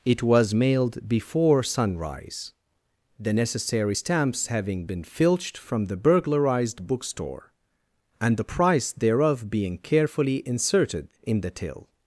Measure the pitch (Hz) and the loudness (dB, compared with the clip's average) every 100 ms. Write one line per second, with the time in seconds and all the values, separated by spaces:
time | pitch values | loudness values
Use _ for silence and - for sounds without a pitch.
0 | 127 120 120 117 107 110 131 131 123 117 | 2 0 4 4 6 2 2 2 0 -4
1 | 107 117 - 160 165 139 - - 110 85 | -2 -2 0 0 4 4 2 -2 -2 -2
2 | 78 67 - - - _ _ _ _ _ | -6 -10 -14 -14 -16 _ _ _ _ _
3 | _ _ 107 110 117 110 - 113 104 101 | _ _ 0 0 0 -2 -2 0 0 -2
4 | - 170 139 117 - 117 101 92 85 90 | 0 0 0 -2 -4 -2 -2 -4 -4 -8
5 | 82 - 165 180 - - - 117 98 95 | -8 2 2 2 -4 -14 -6 -4 -2 2
6 | 135 180 160 147 139 123 120 - 90 127 | 4 4 2 0 2 0 -2 -6 -6 -6
7 | - - 76 65 - _ _ _ _ _ | -6 -8 -10 -10 -18 _ _ _ _ _
8 | _ _ 113 110 110 - 180 160 - - | _ _ 0 0 -2 2 2 2 -2 0
9 | 113 117 156 135 107 107 95 90 - 156 | 2 4 2 0 -2 -2 -2 -6 0 2
10 | 156 - 135 135 - 120 - 196 156 85 | 2 0 -2 -2 -4 -2 2 2 2 -2
11 | 71 _ - 110 90 - 85 55 - _ | -10 _ -2 -2 -2 -6 -10 -10 -18 _